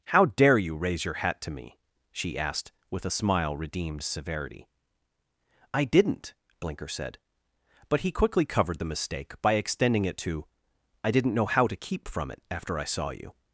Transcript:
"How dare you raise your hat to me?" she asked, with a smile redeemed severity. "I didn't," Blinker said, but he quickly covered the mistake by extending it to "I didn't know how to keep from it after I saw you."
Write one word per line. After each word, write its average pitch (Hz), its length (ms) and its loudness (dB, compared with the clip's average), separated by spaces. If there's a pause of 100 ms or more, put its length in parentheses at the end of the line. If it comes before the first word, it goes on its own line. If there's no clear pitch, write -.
"How 185 200 6
dare 135 320 6
you 85 180 0
raise 87 300 -2
your 80 100 -4
hat - 260 -2
to 82 100 -8
me?" 64 280 -12 (320)
she 80 260 -6
asked, 73 340 -6 (180)
with 92 160 -6
a 92 60 -2
smile 87 440 2
redeemed 78 480 -6
severity. 76 640 -8 (1040)
"I 143 120 2
didn't," 165 480 4 (260)
Blinker 76 280 -8
said, - 300 -8 (720)
but 147 120 2
he 180 100 -2
quickly 208 340 2
covered 87 360 0
the 82 60 -4
mistake 76 560 -8
by 110 140 4
extending 107 500 2
it 87 140 -4
to 80 280 -6 (560)
"I 113 80 2
didn't 120 240 2
know 110 100 4
how 127 220 2
to 95 100 -4
keep - 300 -8
from 71 240 -4
it - 180 -14
after 87 300 -6
I 73 60 -6
saw 73 260 -4
you." 50 240 -14 (200)